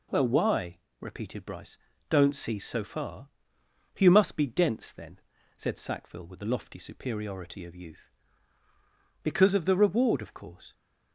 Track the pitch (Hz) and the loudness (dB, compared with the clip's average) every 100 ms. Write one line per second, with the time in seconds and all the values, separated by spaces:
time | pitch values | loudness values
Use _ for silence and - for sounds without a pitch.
0 | _ 185 127 131 214 143 90 - _ _ | _ 2 4 4 4 0 -2 -10 _ _
1 | 101 - 104 104 98 87 - - _ _ | -10 -8 -8 -8 -8 -10 -12 -18 _ _
2 | _ 151 143 139 - 104 - 117 101 160 | _ 4 4 2 -6 -6 -4 -6 -6 -6
3 | 117 87 135 _ _ _ _ _ _ - | -8 -10 -16 _ _ _ _ _ _ 4
4 | 185 190 196 - 139 143 165 110 - - | 8 8 6 -2 0 2 2 0 -8 -12
5 | 82 92 _ _ _ _ 127 104 - 123 | -14 -16 _ _ _ _ -6 -4 -6 -6
6 | - 92 85 95 104 120 - - - - | -8 -14 -12 -8 -2 -2 -4 -14 -14 -8
7 | 131 107 104 95 87 - 87 90 85 - | -6 -4 -4 -6 -8 -10 -10 -10 -14 -14
8 | - _ _ _ _ _ _ _ _ _ | -20 _ _ _ _ _ _ _ _ _
9 | _ _ 156 - 190 190 160 185 202 196 | _ _ -4 4 4 4 2 4 4 4
10 | 254 147 107 - 87 90 - _ _ _ | 2 0 -4 -12 -14 -14 -20 _ _ _
11 | _ | _